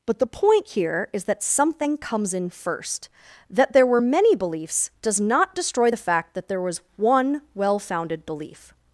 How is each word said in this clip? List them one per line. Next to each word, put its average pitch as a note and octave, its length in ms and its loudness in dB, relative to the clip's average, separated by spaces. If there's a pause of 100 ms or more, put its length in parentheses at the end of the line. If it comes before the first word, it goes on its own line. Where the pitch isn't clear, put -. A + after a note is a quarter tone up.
But A3+ 140 -4
the B3+ 80 2
point G#4 420 2
here E3+ 440 -2
is G3 120 -6
that - 180 -2
something D4 540 0
comes G#3 360 -4
in F3+ 160 -4
first. - 580 -8 (420)
That C4 260 0
there C4 120 8
were A#3+ 160 2
many E4 360 4
beliefs E3 540 -6 (120)
does G#3 180 -2
not B3+ 360 0
destroy A#3+ 360 0
the A3+ 80 0
fact E3+ 380 -2
that F3+ 140 -8
there F#3+ 120 -4
was F3+ 200 -4 (160)
one C4 440 2 (140)
well G3+ 240 0
founded E3 460 -6
belief. D#3 500 -12 (180)